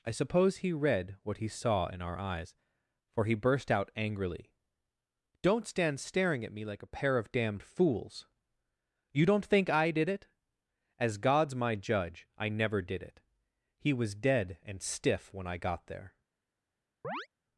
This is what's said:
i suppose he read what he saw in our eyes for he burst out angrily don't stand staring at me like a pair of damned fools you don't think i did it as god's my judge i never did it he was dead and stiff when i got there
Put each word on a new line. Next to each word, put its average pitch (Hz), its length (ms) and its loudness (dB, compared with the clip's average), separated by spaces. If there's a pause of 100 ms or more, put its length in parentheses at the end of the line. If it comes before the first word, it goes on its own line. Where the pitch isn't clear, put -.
i 117 80 -6
suppose 185 460 2
he 180 160 -2
read 107 500 0
what 104 140 -4
he 110 100 -4
saw 104 400 0
in 90 140 -8
our 87 160 -4
eyes 90 380 -6 (560)
for 113 140 0
he 113 100 2
burst 127 340 0
out 101 260 2
angrily 101 580 -4 (880)
don't 214 240 2
stand 156 320 0
staring 170 440 -2
at 98 100 -10
me 107 120 -8
like 104 160 -8
a - 140 -14
pair 135 220 2
of 110 140 -2
damned 107 300 0
fools - 640 0 (880)
you 147 120 6
don't 202 200 4
think 196 240 4
i 156 220 4
did 156 180 2
it 196 180 -6 (720)
as 113 200 0
god's 135 380 2
my 120 200 0
judge 98 520 -2 (100)
i 107 120 -2
never 107 320 0
did 90 220 -6
it - 180 -18 (560)
he 147 160 0
was 117 220 0
dead 104 460 0
and 98 220 -12
stiff - 500 -2
when 95 140 -10
i 90 100 -6
got 85 300 -4
there 95 280 -14 (1400)